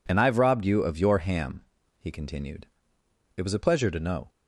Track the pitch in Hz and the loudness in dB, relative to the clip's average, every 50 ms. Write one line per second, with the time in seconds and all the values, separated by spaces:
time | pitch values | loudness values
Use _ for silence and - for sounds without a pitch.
0 | _ - 92 92 120 135 117 117 127 127 131 117 92 98 101 104 78 85 78 80 | _ 0 2 4 4 4 4 4 4 4 4 2 2 2 2 2 2 0 0 2
1 | 92 104 101 95 85 98 92 85 73 65 - - _ _ _ _ _ _ _ _ | 2 4 4 2 2 0 -2 -2 -2 -6 -8 -14 _ _ _ _ _ _ _ _
2 | _ - - 80 73 69 80 71 71 69 73 - - _ _ _ _ _ _ _ | _ -10 -8 -8 -10 -8 -8 -8 -8 -8 -10 -14 -16 _ _ _ _ _ _ _
3 | _ _ _ _ _ _ _ - 90 98 98 107 - 175 170 147 123 98 80 80 | _ _ _ _ _ _ _ -8 -4 -4 -4 0 0 0 2 2 0 -2 -2 -2
4 | 80 87 90 71 60 - _ _ _ | -4 -4 -4 -4 -8 -12 _ _ _